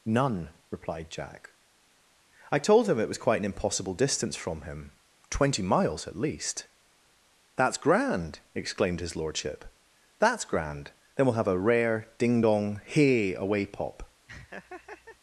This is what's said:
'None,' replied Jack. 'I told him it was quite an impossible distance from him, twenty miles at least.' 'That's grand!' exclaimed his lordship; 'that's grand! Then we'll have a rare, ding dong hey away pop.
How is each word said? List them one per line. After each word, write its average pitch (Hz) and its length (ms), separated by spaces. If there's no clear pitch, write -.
'None,' 110 460
replied 82 400
Jack. - 400
'I 147 80
told 214 300
him 139 100
it 104 80
was - 120
quite 110 200
an 98 60
impossible 95 480
distance 117 420
from 82 280
him, 73 300
twenty 139 320
miles 104 460
at - 80
least.' 95 500
'That's 127 220
grand!' 151 640
exclaimed 90 440
his 85 160
lordship; 78 480
'that's 226 280
grand! 143 480
Then 135 120
we'll 117 80
have 110 120
a 92 120
rare, 113 580
ding 120 240
dong 104 460
hey 123 500
away 101 300
pop. - 500